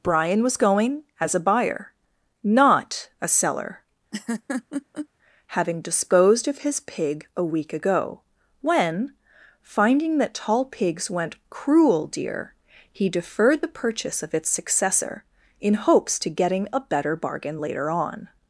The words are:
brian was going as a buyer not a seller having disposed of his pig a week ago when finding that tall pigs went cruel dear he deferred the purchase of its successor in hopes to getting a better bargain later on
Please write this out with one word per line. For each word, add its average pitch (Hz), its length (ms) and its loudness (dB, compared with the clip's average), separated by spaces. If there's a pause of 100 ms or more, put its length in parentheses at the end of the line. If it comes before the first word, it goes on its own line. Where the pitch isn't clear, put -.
brian 170 380 2
was 254 160 0
going 226 460 2 (160)
as 160 160 -2
a 175 40 2
buyer 196 540 -2 (500)
not 220 640 4 (120)
a 170 60 -4
seller - 560 -2 (1600)
having 170 340 -2
disposed 185 680 2
of 285 120 -4
his 294 200 -4
pig 151 560 -6
a 175 80 -2
week 156 300 -4
ago 170 480 -2 (400)
when 254 520 0 (480)
finding 285 580 2
that 240 160 -2
tall 233 300 0
pigs 180 460 -4
went 175 240 -4 (140)
cruel 277 580 4
dear - 480 -8 (380)
he 196 160 0
deferred 214 560 0
the 320 120 -8
purchase - 480 -6
of 160 120 -6
its 160 160 -2
successor - 760 -2 (380)
in 208 120 2
hopes - 440 4
to - 120 -4
getting 185 440 0
a 269 60 0
better 147 360 -2
bargain 147 460 -8
later 147 280 -4
on - 400 -4 (220)